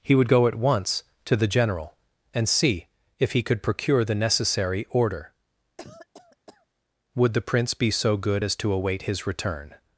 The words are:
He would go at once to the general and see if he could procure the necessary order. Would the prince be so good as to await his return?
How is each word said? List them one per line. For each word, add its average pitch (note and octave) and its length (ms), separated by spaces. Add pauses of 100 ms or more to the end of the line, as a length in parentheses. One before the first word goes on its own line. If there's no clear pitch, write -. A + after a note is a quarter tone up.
He C#3 120
would C3 140
go A#2+ 200
at A2 80
once A2+ 480 (220)
to C3 100
the A2 120
general G2+ 480 (380)
and A#2 140
see G#2+ 400 (320)
if C3 140
he A#2+ 100
could A#2 200
procure A#2+ 420
the G#2+ 100
necessary G#2 720
order. A2+ 440 (1800)
Would B2 180
the A#2 80
prince A#2+ 320
be A#2 180
so G#2+ 260
good G2+ 280
as G2+ 140
to G#2+ 140
await F#2+ 320
his G2+ 220
return? D#2+ 500 (220)